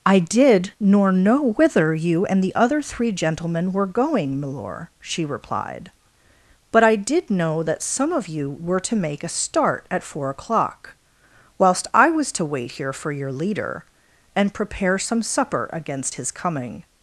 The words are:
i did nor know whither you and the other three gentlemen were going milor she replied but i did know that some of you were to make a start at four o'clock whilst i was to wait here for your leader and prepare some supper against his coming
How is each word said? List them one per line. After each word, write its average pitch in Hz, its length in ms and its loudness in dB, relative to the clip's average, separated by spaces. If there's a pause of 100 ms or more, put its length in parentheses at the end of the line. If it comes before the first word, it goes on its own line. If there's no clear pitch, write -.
i 196 120 2
did 196 600 2
nor 196 320 4
know 214 400 2
whither 208 420 2
you 165 320 0
and 190 180 2
the 185 120 -2
other 254 260 2
three 233 300 -4
gentlemen 170 600 -2
were 196 140 0
going 190 540 0
milor 131 500 -8 (100)
she - 260 -4
replied 110 680 -6 (800)
but 226 120 6
i 220 120 6
did 269 340 0
know 165 320 0
that 160 220 -2
some 294 280 -2
of 294 160 -2
you 147 320 -4
were 175 200 0
to - 160 -2
make 156 280 -2
a 165 60 -6
start - 640 0
at 185 100 -2
four 139 300 -6
o'clock - 640 -2 (640)
whilst 185 340 4
i 247 160 8
was 311 220 0
to 175 140 -2
wait 131 260 -4
here 135 220 -6
for - 180 -6
your 139 200 -4
leader 139 540 -4 (500)
and 202 200 2
prepare 190 420 0
some 226 240 -2
supper 196 500 -2
against 143 440 -6
his - 180 -6
coming 131 540 -6 (180)